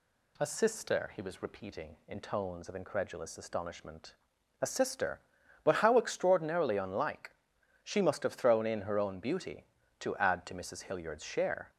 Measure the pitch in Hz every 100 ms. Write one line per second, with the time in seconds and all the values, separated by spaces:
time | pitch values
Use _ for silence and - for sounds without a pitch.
0 | _ _ _ _ 147 - 214 - - 98
1 | - - 95 - 101 - 104 87 78 80
2 | - 101 - 107 95 87 87 92 92 101
3 | 90 85 80 - - 95 85 - 78 80
4 | - _ _ _ _ _ - - 262 -
5 | 82 67 _ _ _ - 151 147 214 240
6 | 233 - 180 185 156 170 143 101 95 98
7 | 147 - - _ _ _ _ _ - 208
8 | 175 135 120 - 127 113 110 110 95 104
9 | 101 95 117 180 - - _ _ _ _
10 | 117 - 98 87 - 92 - - - 92
11 | 82 78 - - 180 - -